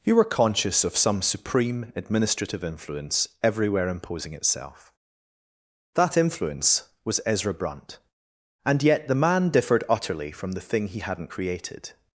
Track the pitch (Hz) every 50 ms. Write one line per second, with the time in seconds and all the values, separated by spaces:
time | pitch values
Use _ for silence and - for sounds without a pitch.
0 | _ 208 226 233 214 220 - - 117 110 104 - - 101 90 - - 87 - -
1 | - 113 104 95 90 - - 98 - - - 127 120 120 123 120 117 - - 101
2 | 90 - 107 110 110 107 - - 104 - - 90 87 82 82 73 - - 73 73
3 | 73 73 - - - - _ _ - 113 104 110 107 104 101 95 90 90 90 87
4 | - - 87 80 - 80 78 71 - - - 62 65 69 - - - - _ _
5 | _ _ _ _ _ _ _ _ _ _ _ _ _ _ _ _ _ _ _ -
6 | 180 175 - 170 165 165 - - 92 78 71 69 67 - - - - _ _ _
7 | _ 110 104 - - 110 110 98 - 104 87 85 92 80 71 67 - - - -
8 | _ _ _ _ _ _ _ _ _ _ _ _ _ - 143 139 139 151 151 -
9 | - 131 131 135 151 165 180 185 185 175 139 131 - - 123 110 - - 113 107
10 | - - 87 78 76 76 78 - - 92 92 92 - - - 110 104 92 90 107
11 | - 95 90 87 82 - - - 92 90 90 87 - - - - - - - _
12 | _ _ _